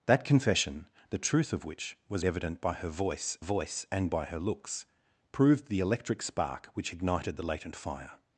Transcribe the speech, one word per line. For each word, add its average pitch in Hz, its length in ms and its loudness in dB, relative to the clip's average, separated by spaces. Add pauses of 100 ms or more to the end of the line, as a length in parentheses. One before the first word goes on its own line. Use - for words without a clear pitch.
That 131 180 6
confession, 90 600 4 (240)
the - 60 -2
truth - 360 2
of 90 100 -4
which - 340 -10 (120)
was 92 160 -2
evident 85 360 0
by 87 140 0
her 87 140 -6
voice 82 500 -4
voice - 520 -4
and 95 180 0
by 82 160 0
her 82 140 -8
looks, - 460 -6 (460)
proved 139 360 4
the 98 120 0
electric 104 420 0
spark - 520 -4
which - 180 -6
ignited 87 460 -2
the 80 80 -8
latent 80 320 -4
fire. 69 360 -8 (260)